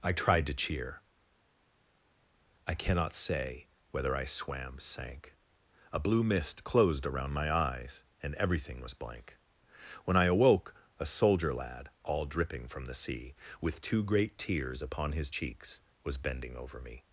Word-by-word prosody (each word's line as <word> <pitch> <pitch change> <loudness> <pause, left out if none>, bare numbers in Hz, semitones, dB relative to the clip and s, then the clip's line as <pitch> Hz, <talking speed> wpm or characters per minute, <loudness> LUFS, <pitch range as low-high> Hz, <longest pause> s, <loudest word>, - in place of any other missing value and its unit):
I - - +1
tried 80 -4 +4
to 75 - -4
cheer, 70 - -3 1.7
I - - 0
cannot 85 -2 0
say 65 -1 +4 0.2
Whether - - -1
I - - -2
swam 65 -1 -2
sank; 60 -1 -3 0.6
A - - -2
blue 115 +3 +2
mist 100 -8 0
closed 70 -4 +4
around 65 +1 -4
my 75 +2 -2
eyes, 65 -7 -1 0.2
And 75 0 -6
everything 80 -8 -2
was 65 +1 -8
blank. - - -14 0.7
When 95 0 +2
I 90 - +7
awoke, 90 0 +5 0.2
a - - -4
soldier 95 - +4
lad, 65 0 -9 0.2
All - - -2
dripping 70 -4 -4
from 65 +1 -10
the 65 0 -1
sea, 65 +4 -1 0.3
With - - -3
two 110 -1 0
great 105 0 +1
tears 65 - -2
upon 75 -1 -5
his 75 -2 -3
cheeks, - - -4 0.2
Was 70 - -4
bending 65 -2 -6
over 65 0 -12
me. - - -15
70 Hz, 155 wpm, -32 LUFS, 65-85 Hz, 1.7 s, I